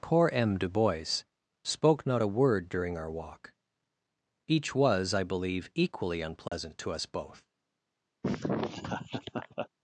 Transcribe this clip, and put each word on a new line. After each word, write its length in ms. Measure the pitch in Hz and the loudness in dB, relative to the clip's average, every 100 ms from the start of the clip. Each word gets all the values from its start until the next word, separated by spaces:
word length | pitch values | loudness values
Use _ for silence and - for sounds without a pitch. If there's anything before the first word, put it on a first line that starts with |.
Poor 280 | - 165 165 | 4 4 4
M. 240 | 131 113 95 | 4 2 2
Du 100 | 92 | 0
Bois 560 | 98 110 80 80 - - _ _ _ | 2 2 2 -4 -6 -6 _ _ _
spoke 420 | - - 151 151 | -8 2 4 4
not 180 | 135 123 | 0 2
a 60 | 104 | 2
word 400 | 104 139 101 87 | 4 4 4 0
during 300 | 92 87 85 | -2 -2 -4
our 140 | 80 | -6
walk, 420 | 80 78 - - _ _ _ _ _ _ _ _ _ - | -8 -10 -16 -20 _ _ _ _ _ _ _ _ _ 0
each 260 | 156 - | 0 2
was, 400 | 131 139 95 95 | 2 4 4 2
I 80 | 101 | 0
believe, 460 | 92 95 92 92 - | 0 -2 -2 -4 -4
equally 460 | - 175 - 95 85 | -2 -2 -2 -4 -2
unpleasant 580 | 80 78 - 85 80 - | -4 -8 -8 -8 -10 -8
to 120 | - | -6
us 140 | 78 | -6
both. 400 | - 90 73 - _ _ _ _ _ _ _ _ - - - - - - - - - - - - - - - _ | -6 -8 -8 -16 _ _ _ _ _ _ _ _ -6 -4 -4 -2 -4 -8 -8 -8 -6 -10 -8 -10 -10 -10 -10 _